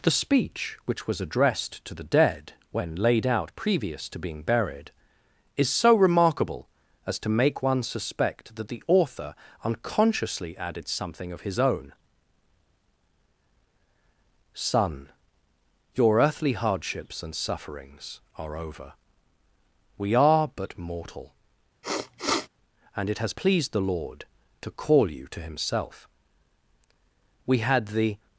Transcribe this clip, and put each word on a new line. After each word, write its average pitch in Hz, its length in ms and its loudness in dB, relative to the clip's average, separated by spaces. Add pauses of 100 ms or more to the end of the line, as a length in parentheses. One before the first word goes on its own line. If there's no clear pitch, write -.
The - 80 4
speech - 720 0
which - 200 -4
was 98 160 -2
addressed - 640 0
to - 80 -10
the 78 100 -10
dead 95 500 2 (180)
when 82 240 -4
laid 113 320 2
out 104 280 0
previous 110 540 -4
to - 100 -10
being 78 220 -6
buried, 80 480 0 (680)
is 135 120 2
so - 240 6
remarkable 170 760 4 (360)
as - 140 -4
to - 80 -4
make 120 340 2
one 131 220 2
suspect - 720 -4
that 110 140 -8
the 120 180 -8
author 147 480 2 (300)
unconsciously 113 920 0
added 85 300 -8
something 87 460 -8
of 85 80 -10
his 98 180 -4
own:" 92 340 0 (2500)
Son, 78 560 -2 (840)
your 113 260 4
earthly 147 340 2
hardships 95 680 -4
and 80 140 -10
sufferings 71 840 -10 (160)
are 78 180 -8
over. 76 380 -10 (1040)
We 101 180 0
are 151 320 6
but - 320 -10
mortal, 85 560 -10 (1600)
and 98 140 -2
it 104 80 -2
has 110 160 -2
pleased 185 400 0
the 101 100 0
Lord 80 440 -4 (360)
to - 100 -8
call 135 380 4
you 69 200 -10
to - 120 -12
himself. - 680 -6 (1400)
We 131 120 4
had 120 280 2
the 107 320 0 (200)